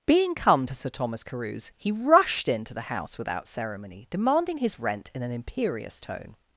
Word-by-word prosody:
Being 350 Hz, +3 st, +4 dB
come 140 Hz, -, +4 dB
to 130 Hz, +1 st, -5 dB
Sir 130 Hz, +1 st, +2 dB
Thomas 120 Hz, -3 st, -3 dB
Carew's, 115 Hz, -3 st, -2 dB
he 205 Hz, -, -3 dB
rushed 310 Hz, -, +6 dB
into 110 Hz, 0 st, -2 dB
the -, -, -8 dB
house -, -, -5 dB
without -, -, -6 dB
ceremony, 105 Hz, -2 st, -6 dB
demanding 300 Hz, -, +1 dB
his 235 Hz, -6 st, -1 dB
rent 105 Hz, -1 st, -4 dB
in 130 Hz, -, -7 dB
an 120 Hz, 0 st, -5 dB
imperious 120 Hz, 0 st, -4 dB
tone. -, -, -11 dB
130 Hz, 185 wpm, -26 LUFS, -, -, rushed